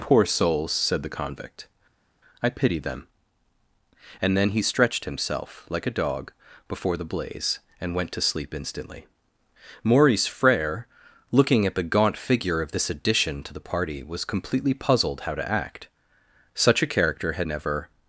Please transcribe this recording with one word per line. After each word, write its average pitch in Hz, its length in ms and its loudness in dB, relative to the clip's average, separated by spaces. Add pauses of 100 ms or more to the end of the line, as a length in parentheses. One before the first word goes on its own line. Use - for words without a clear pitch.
"Poor 113 240 6
souls!" 80 460 0
said - 320 -2
the 76 120 -8
convict, - 520 -10 (760)
"I 123 60 0
pity 107 280 0
them." 69 300 -6 (1120)
And 95 140 2
then 101 140 2
he 107 120 0
stretched - 440 0
himself, - 640 -6
like 85 180 -4
a - 120 -2
dog, 69 340 -4 (340)
before 90 300 -2
the 82 80 -6
blaze, - 540 -6 (200)
and 87 160 -4
went 90 160 -2
to 87 100 -6
sleep 76 320 -4
instantly. - 540 -10 (760)
Maurice 123 460 4
Frere, 101 600 0 (440)
looking 123 340 6
at 92 100 0
the 90 80 0
gaunt 104 340 2
figure 90 440 0
of 78 120 -6
this - 160 -2
addition 76 540 -2
to - 100 -14
the 73 80 -8
party, 78 420 -4
was 82 220 -8
completely 131 480 0
puzzled 90 480 0
how 76 140 -4
to 76 160 -4
act. - 360 -4 (640)
Such - 300 4
a 147 40 0
character 80 440 0
had 82 180 -2
never 76 460 -4 (180)